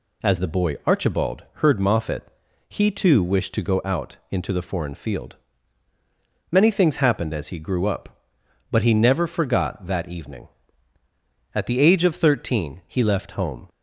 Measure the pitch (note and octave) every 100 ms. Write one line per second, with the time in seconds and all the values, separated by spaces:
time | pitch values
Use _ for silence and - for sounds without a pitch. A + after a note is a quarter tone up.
0 | _ _ G#2+ F#2 F2+ F2+ F2 C#2 - G3
1 | A#2 E2 C2 A#1+ - - D#3 G#2+ G2 A2
2 | - C2 _ _ _ _ _ - G#3 G3+
3 | F#3 B2+ F2 F#2+ - - F2+ F#2 F#2+ F2
4 | B1+ - _ F#2 - F2+ - F2+ D2+ C#2
5 | A2+ F#2 B1+ - _ _ _ _ _ _
6 | _ _ _ _ _ F3+ A3 G#3 E3+ -
7 | C3 G#2+ E2 D2+ D2 E2+ D#2+ F2+ G2 E2
8 | - _ _ _ _ _ _ A2+ A2+ A2
9 | A#2 C#3 E3+ - C#3 A2 D#2 - F#2 F#2
10 | - F2 C#2 B1+ A1 _ _ _ _ _
11 | _ _ _ _ _ - - B2 D3+ F#3
12 | F3 - D#3 C#3+ - A#2 D2+ D2+ _ B2+
13 | G#2+ G2 - - E2+ B1 F#2 _